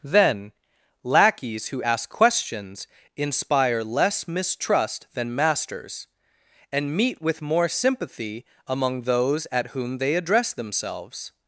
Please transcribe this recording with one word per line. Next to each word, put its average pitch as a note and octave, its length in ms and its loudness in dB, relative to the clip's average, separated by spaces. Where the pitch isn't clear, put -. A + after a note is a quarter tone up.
Then, C#3 480 4
lackeys C3 640 4
who B2+ 160 -6
ask A#2 280 -2
questions G#2 760 0
inspire C3+ 680 0
less C#3 440 0
mistrust E3+ 880 -2
than A#2+ 220 -4
masters, C#3 720 -2
and C#3+ 240 -2
meet A#3+ 260 0
with D#3 200 -2
more E3 280 2
sympathy B2 760 -4
among C3 360 0
those B2+ 480 2
at B2 160 -2
whom B2+ 300 -4
they C3+ 180 0
address F#3 380 0
themselves. G2+ 760 -8